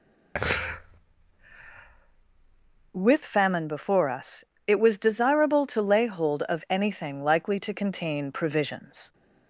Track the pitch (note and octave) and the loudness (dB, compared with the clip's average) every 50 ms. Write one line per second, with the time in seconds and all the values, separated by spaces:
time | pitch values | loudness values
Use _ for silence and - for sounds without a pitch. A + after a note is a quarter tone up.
0 | _ _ _ _ _ _ _ - - - - - - - - - - - - _ | _ _ _ _ _ _ _ -2 0 0 0 0 -2 -8 -10 -12 -16 -20 -20 _
1 | _ _ _ _ _ _ _ _ _ - - - - - - - - - - _ | _ _ _ _ _ _ _ _ _ -20 -20 -20 -20 -20 -20 -20 -20 -20 -20 _
2 | _ _ _ _ _ _ _ _ _ _ _ _ _ _ _ _ _ _ - F#3+ | _ _ _ _ _ _ _ _ _ _ _ _ _ _ _ _ _ _ -8 0
3 | F#3 A3+ C#4+ D4+ - - - G#3 F#3+ F#3+ F#3 E3+ D#3+ D3+ D3+ C#3+ - - G3 F#3 | 4 4 4 4 2 -2 0 2 2 2 0 -2 -4 -6 -8 -8 -2 2 2 2
4 | D#3+ C3+ B2 A#2 - - - - - _ _ _ _ - G#3 G3 A3 A3+ G#3+ G3 | 2 2 -2 -6 -8 -10 -10 -10 -12 _ _ _ _ 0 2 6 6 4 4 4
5 | - A3 G#3 A3+ A#3 C4 D4 D4+ D4+ C#4+ D4+ D4 C#4+ C4+ - A#3 G#3 G3 G3+ A3 | 0 0 0 2 2 2 4 4 4 4 4 2 2 2 -2 -2 2 4 4 4
6 | A#3+ A#3 G3 E3 E3 D3+ D3 D3 - - F3 D#3 - _ F#3+ F#3+ G3+ G#3+ F#3+ - | 4 0 -2 -2 0 0 0 -2 -2 -2 -4 -4 -2 _ -2 0 0 -2 -2 -4
7 | F3 D3 C#3 C#3 C#3 D3 D#3 E3 - - G3+ G3 - - G3 - G3+ G3+ F3+ - | -8 -8 -8 -4 2 2 2 2 2 -2 -4 -4 -4 -8 -6 -4 -4 -4 -2 -4
8 | F3 D#3+ D3+ D3 C#3+ C#3 - - F3 D#3 C#3 D#3 C#3+ - B2+ - - - - - | -4 -4 -4 -4 -4 -6 -4 -4 -4 0 0 0 -2 -2 -6 -12 -14 -14 -10 -10
9 | - - _ _ _ _ _ _ _ | -10 -10 _ _ _ _ _ _ _